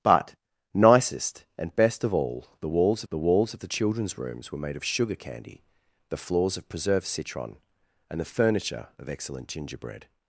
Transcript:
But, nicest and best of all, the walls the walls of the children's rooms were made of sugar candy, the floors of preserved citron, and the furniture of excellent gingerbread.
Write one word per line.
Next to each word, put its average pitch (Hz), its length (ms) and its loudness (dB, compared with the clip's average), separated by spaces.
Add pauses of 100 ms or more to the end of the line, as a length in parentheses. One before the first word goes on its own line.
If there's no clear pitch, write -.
But, 92 300 4 (400)
nicest 110 720 4 (120)
and - 180 -8
best 113 280 2
of 110 100 -2
all, 64 340 -2 (120)
the 80 100 -6
walls 90 400 2
the 80 100 -6
walls 90 360 2
of - 60 -16
the 95 80 -12
children's 107 500 -2
rooms 60 340 -10
were 73 60 -8
made 73 180 -6
of 71 80 -10
sugar 110 320 -2
candy, - 480 -16 (460)
the 76 80 -6
floors 90 400 0
of - 100 -14
preserved 92 380 -2
citron, - 520 -10 (520)
and 80 100 -6
the 82 60 -4
furniture 107 640 0 (100)
of 65 100 -14
excellent 67 400 -10
gingerbread. 64 600 -12 (220)